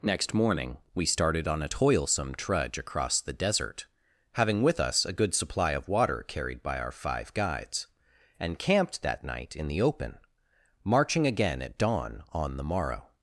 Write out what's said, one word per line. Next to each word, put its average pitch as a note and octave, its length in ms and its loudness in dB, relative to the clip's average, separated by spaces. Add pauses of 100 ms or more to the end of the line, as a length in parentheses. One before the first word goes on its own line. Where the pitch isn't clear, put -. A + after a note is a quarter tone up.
Next G2 300 0
morning D#2+ 440 2 (180)
we F2 100 2
started D#2+ 420 2
on D#2 140 0
a D2 80 -4
toilsome D2 680 2
trudge C#2 440 -2
across - 420 -2
the - 140 -6
desert, D2+ 540 -2 (460)
having G#2+ 300 2
with D#3+ 160 4
us - 260 2
a - 60 -4
good F#2+ 240 0
supply E2+ 380 0
of C#2 160 -4
water F2+ 360 2
carried B1+ 380 -6
by C2+ 160 -4
our B1 140 -6
five A#1+ 400 -6
guides, D#2+ 540 -4 (520)
and E2+ 180 -2
camped F#3+ 440 2
that B1 240 -4
night B1+ 320 -8
in D#2 100 -4
the D2 140 0
open, A#2 380 0 (680)
marching D3 420 4
again F#2+ 340 0
at - 160 -10
dawn D#2 540 0
on D2 240 -2
the C#2 80 -4
morrow. D2 460 -2 (140)